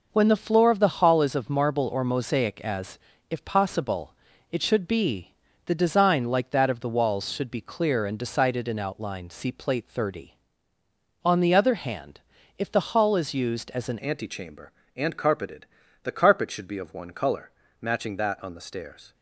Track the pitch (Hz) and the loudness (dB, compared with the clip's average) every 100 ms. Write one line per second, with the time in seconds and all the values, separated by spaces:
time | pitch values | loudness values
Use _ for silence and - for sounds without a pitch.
0 | _ 214 214 214 - 220 233 208 196 - | _ 4 4 4 4 6 6 6 2 6
1 | 170 165 143 143 113 143 147 143 127 131 | 6 6 4 0 -2 0 2 2 -2 0
2 | 127 127 117 139 113 - 110 95 98 - | 0 -2 0 0 0 -2 -6 -4 -6 -14
3 | _ _ _ 165 - 196 196 - 131 92 | _ _ _ -10 0 0 2 -2 -2 -4
4 | 73 _ _ _ _ 165 - 214 175 226 | -6 _ _ _ _ -6 0 0 2 0
5 | 185 98 - _ _ _ - 165 175 202 | 0 -2 -8 _ _ _ -6 0 2 4
6 | 196 151 120 127 127 139 131 120 120 117 | 4 4 0 -2 0 0 2 0 -2 0
7 | 113 101 - - 127 117 - - 165 123 | 0 0 -6 -8 -6 -8 -10 -4 -2 0
8 | 101 107 123 - 131 123 120 107 98 95 | -2 -4 -4 0 0 0 -4 -4 -6 -6
9 | 107 95 87 - 127 - - 127 - - | -8 -8 -12 -8 -8 -6 -4 -4 -4 -4
10 | 104 87 - _ _ _ _ _ _ _ | -4 -6 -16 _ _ _ _ _ _ _
11 | _ _ 170 175 175 180 220 226 123 92 | _ _ 0 2 6 4 4 0 -6 -8
12 | 71 - _ _ _ _ 196 190 - 233 | -12 -20 _ _ _ _ 0 0 2 2
13 | 214 196 147 139 120 117 - 127 120 117 | 2 2 -2 -2 -2 -4 -6 -8 -6 -6
14 | 143 151 104 - 85 76 76 _ _ - | -6 -6 -8 -10 -14 -16 -20 _ _ -8
15 | 151 - 151 151 98 76 - _ _ _ | -8 -2 0 0 -4 -12 -20 _ _ _
16 | - - 190 196 107 - 92 98 90 90 | -10 4 4 4 0 -6 -10 -10 -8 -12
17 | 87 - 135 101 - _ _ _ 117 117 | -14 -4 -2 -2 -8 _ _ _ -4 -4
18 | 110 95 104 98 95 82 - 95 76 69 | -4 -4 -4 -4 -10 -14 -12 -12 -12 -18
19 | - _ | -20 _